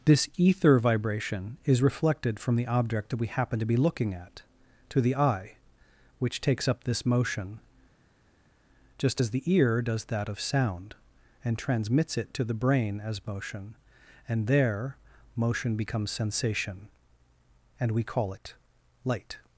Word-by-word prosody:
This 150 -3 +7
ether 180 -7 +7
vibration 110 -1 -1
is 135 -3 +4
reflected 140 -6 +1
from 120 +1 0
the 120 +1 +1
object 115 -3 -1
that 125 - -2
we 115 - -1
happen 120 0 -2
to 110 - -2
be 115 0 +2
looking 125 - +1
at, 90 0 -16 0.5
to - - +1
the 125 +1 +3
eye, 135 -9 +1 0.7
which 125 -1 -2
takes 140 -2 +1
up 130 - 0
this 120 -3 -1
motion, 115 -4 0 1.4
just 130 -1 +1
as 120 -4 +2
the 130 +4 -2
ear 135 -10 +4
does 110 -2 -3
that 105 -2 -4
of 100 - -8
sound, 105 -8 -1 0.5
and 115 -2 -1
transmits 130 +6 0
it 115 - -4
to 130 - -2
the 120 - -3
brain 110 -4 +1
as 110 -3 -7
motion, 100 +1 -9 0.5
and 115 -2 -2
there 130 -1 +2 0.4
motion 115 0 0
becomes 110 -1 -3
sensation, 105 -3 -2 0.9
and 120 -3 0
we 115 +1 +1
call 110 -3 -3
it 95 - -14 0.5
Light. - - -4
115 Hz, 150 wpm, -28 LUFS, 110-130 Hz, 1.4 s, This